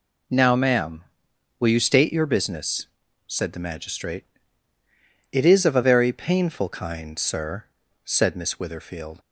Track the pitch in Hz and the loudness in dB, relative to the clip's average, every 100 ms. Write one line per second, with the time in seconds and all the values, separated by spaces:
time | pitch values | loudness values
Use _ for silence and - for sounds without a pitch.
0 | _ _ _ 123 127 123 131 120 78 82 | _ _ _ 2 4 4 2 0 -2 -10
1 | _ _ _ _ _ _ 117 117 - 131 | _ _ _ _ _ _ 2 2 4 4
2 | 165 165 156 113 98 82 - - - _ | 4 0 0 -2 -2 -8 -8 -10 -12 _
3 | _ _ _ - 92 87 87 78 - - | _ _ _ -6 -6 -6 -8 -8 -10 -10
4 | 90 90 _ _ _ _ _ _ _ _ | -8 -8 _ _ _ _ _ _ _ _
5 | _ _ _ 135 151 190 175 131 123 123 | _ _ _ 2 6 6 4 4 4 4
6 | 123 120 - 185 175 - 92 - 85 82 | 4 -2 -2 0 0 -2 -6 -4 -8 -8
7 | 78 78 - 85 78 98 _ _ _ _ | -10 -8 -6 -4 -6 -8 _ _ _ _
8 | - - 98 85 82 - 87 80 - 87 | -8 0 0 0 -8 -8 -8 -8 -10 -12
9 | 78 80 _ | -12 -14 _